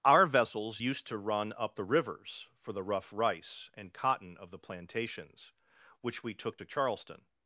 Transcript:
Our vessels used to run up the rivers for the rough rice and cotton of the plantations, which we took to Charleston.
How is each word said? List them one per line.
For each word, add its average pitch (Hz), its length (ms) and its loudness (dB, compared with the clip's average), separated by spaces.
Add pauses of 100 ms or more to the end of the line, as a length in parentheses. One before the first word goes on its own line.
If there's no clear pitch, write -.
Our 156 220 10
vessels 113 560 2
used 127 300 -2
to 113 80 -4
run 104 400 -2
up 110 180 -4
the 104 80 -4
rivers 117 720 -2
for - 160 -12
the 95 140 -6
rough 98 280 -2
rice 104 640 -2
and 95 180 -14
cotton 92 440 -2
of 90 140 -16
the 78 80 -14
plantations, 90 920 -10 (500)
which - 220 -6
we 113 120 -6
took - 220 -6
to 92 100 -14
Charleston. 123 560 -4 (220)